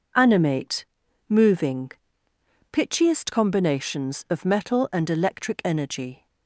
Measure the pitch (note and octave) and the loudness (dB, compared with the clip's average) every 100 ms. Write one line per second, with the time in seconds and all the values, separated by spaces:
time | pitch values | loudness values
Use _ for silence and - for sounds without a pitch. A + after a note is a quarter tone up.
0 | _ B3+ B3+ G3+ D#3 C3 - - - _ | _ 4 6 6 4 0 -6 -12 -12 _
1 | _ _ _ G#3+ A3 F#3 D3 C3 C3 - | _ _ _ 4 4 4 -2 -4 -10 -14
2 | _ _ _ _ _ _ _ - - - | _ _ _ _ _ _ _ -4 -2 0
3 | E4+ D#4 - - G#3 G3 F3 C#3 - D3 | 0 0 -2 0 0 2 0 -2 -4 -6
4 | C3+ C#3 - D#3+ F3+ G#3 - B3 C4 F3+ | -6 -8 -6 -4 0 -2 0 -2 -2 -2
5 | D#3+ D#3+ F#3 - - - F#3 D#3 C#3 - | -2 -2 -2 -4 -8 -6 -4 -4 -4 -8
6 | B2+ B2+ _ _ | -10 -14 _ _